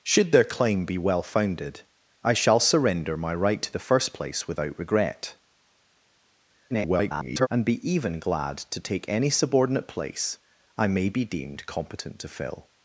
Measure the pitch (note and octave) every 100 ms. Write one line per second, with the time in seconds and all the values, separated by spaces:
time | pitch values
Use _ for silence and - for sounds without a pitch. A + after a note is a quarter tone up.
0 | - - F#3 C#3+ A2+ - A#2+ G2 F2 F2+
1 | F2+ F2+ - A2 G#2 D#2+ C#2+ - - _
2 | _ _ A#2 A#2 - A2+ - E3 B2+ F2
3 | D#2 D#2+ E2 E2+ G2 G#2+ - - - B2+
4 | - - C#2+ - - D#2 D2 C#2+ E2+ G#2+
5 | F#2+ - - - _ _ _ _ _ _
6 | _ _ _ _ _ _ _ A2+ E2 F2
7 | E2+ D2+ B1+ - C3+ A#2+ A2+ A#2 D3+ F3+
8 | A2 E2 F2+ D#2+ C#2+ C#2+ - F#2+ - F#2+
9 | - G#2+ C#3+ - D3 C3+ B2+ C3+ - -
10 | D2+ - - - _ _ _ - G#2 F#2+
11 | F#2+ B2 A#2 E2+ C2+ C#2+ - - D#2 -
12 | - - - - B1+ - _ _